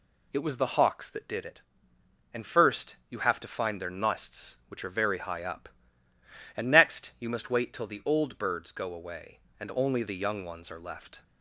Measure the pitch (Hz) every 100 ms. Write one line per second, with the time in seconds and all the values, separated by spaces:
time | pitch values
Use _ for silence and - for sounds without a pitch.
0 | _ _ _ 143 156 127 135 - 120 -
1 | - - - 104 85 - _ _ _ _
2 | _ _ _ 117 110 170 156 - - -
3 | _ 120 123 - - - 113 101 90 92
4 | 107 92 - - - - _ - 95 98
5 | 107 92 - 87 90 78 - _ _ _
6 | _ _ - - - - 117 151 160 -
7 | - - 117 117 - 120 123 - 107 104
8 | 123 156 143 - 101 85 82 - 95 87
9 | 87 82 78 - _ _ 104 - 135 127
10 | 104 92 101 104 90 85 82 82 87 82
11 | - - _ _